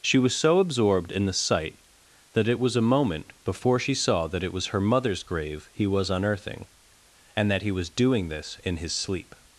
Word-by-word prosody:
She - - +5
was 130 -1 +4
so 160 +4 +5
absorbed 105 - +2
in 100 +1 0
the 95 - -2
sight 90 - 0 0.6
that 110 -1 +2
it 120 0 +2
was 125 -1 +1
a 115 -1 +3
moment 130 - +1
before 100 +7 +1
she 125 +2 0
saw 125 -11 +1
that 90 +2 -5
it 90 - -3
was 95 0 -3
her 100 - -2
mother's 110 -3 +1
grave 75 -4 -7
he 105 - -1
was 100 -1 0
unearthing 100 +2 -3 0.7
and 105 -1 +2
that 95 -1 +1
he 105 -1 -2
was 90 -3 -4
doing 125 -6 +1
this 75 -1 -9
in 90 -3 -3
his 85 -1 -5
sleep. - - -4
100 Hz, 205 wpm, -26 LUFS, 90-125 Hz, 0.7 s, She